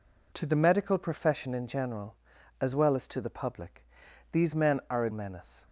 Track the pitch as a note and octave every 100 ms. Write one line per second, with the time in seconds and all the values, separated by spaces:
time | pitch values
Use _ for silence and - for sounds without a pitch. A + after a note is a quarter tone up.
0 | _ _ _ - D3 D3+ E3 F#3 - F#3+
1 | - D3+ D#3+ C#3+ C3 B2 B2 C#3 B2+ A2
2 | G2+ - _ - - _ C3 C3+ D3+ C3
3 | - C3 A2 - B2+ - E2+ - _ -
4 | - - _ D#3+ E3+ D#3 D3+ C#3 - A#2+
5 | A#2 A2 G2+ F2+ - - -